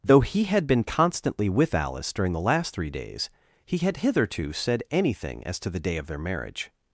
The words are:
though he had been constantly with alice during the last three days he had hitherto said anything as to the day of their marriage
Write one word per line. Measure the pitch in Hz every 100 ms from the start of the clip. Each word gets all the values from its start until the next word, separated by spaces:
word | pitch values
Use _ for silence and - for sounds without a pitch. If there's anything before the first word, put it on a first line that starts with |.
though | - 139
he | - 202
had | 208 202
been | 143 123
constantly | 110 - 170 - - - 104
with | 98 160
alice | 85 71 65 -
during | - 92
the | 82
last | 95 160 170
three | - 78
days | 69 53 52 - _ _ _ _
he | 180
had | 180 -
hitherto | 247 202 110 - 73
said | - - 120 -
anything | 165 185 - 76 58 -
as | 90
to | 98
the | 85
day | 87 80
of | 73
their | 73
marriage | 82 85 53 - - _ _